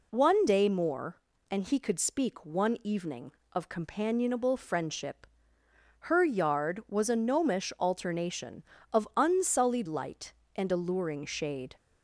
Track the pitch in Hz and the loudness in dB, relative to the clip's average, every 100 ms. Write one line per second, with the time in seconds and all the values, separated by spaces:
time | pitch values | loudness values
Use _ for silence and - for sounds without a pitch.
0 | _ 226 294 415 359 196 202 190 170 131 | _ 4 6 6 6 6 4 4 0 -2
1 | 135 - _ _ _ 196 190 269 - 170 | -8 -12 _ _ _ -4 0 -2 0 -2
2 | - - 254 - 151 165 214 240 208 208 | -2 0 -2 -4 -6 0 0 0 -2 -4
3 | 170 123 143 _ _ 180 - - 160 - | -4 -8 -12 _ _ -6 -6 -10 -8 -4
4 | 220 233 240 247 254 262 - 175 160 - | -2 0 -2 -2 -2 -2 -2 -4 -2 -6
5 | 139 - - _ _ _ _ _ _ _ | -10 -12 -20 _ _ _ _ _ _ _
6 | - 339 349 202 156 147 151 185 - 202 | 2 4 4 2 2 2 0 -4 -4 -2
7 | 214 233 226 285 320 190 - - 180 185 | 2 2 2 2 2 0 -4 -2 -2 0
8 | 185 170 175 - 123 - - - - 226 | -4 -2 -4 -6 -12 -14 -20 -20 -2 0
9 | 214 - 311 370 359 - 247 240 170 151 | 0 0 2 2 2 2 2 0 -2 -6
10 | 135 - - _ _ - 190 180 175 185 | -6 -12 -18 _ _ -6 -2 0 0 -2
11 | 170 147 147 - 151 139 131 - _ _ | -2 -6 -8 -6 -4 -6 -10 -16 _ _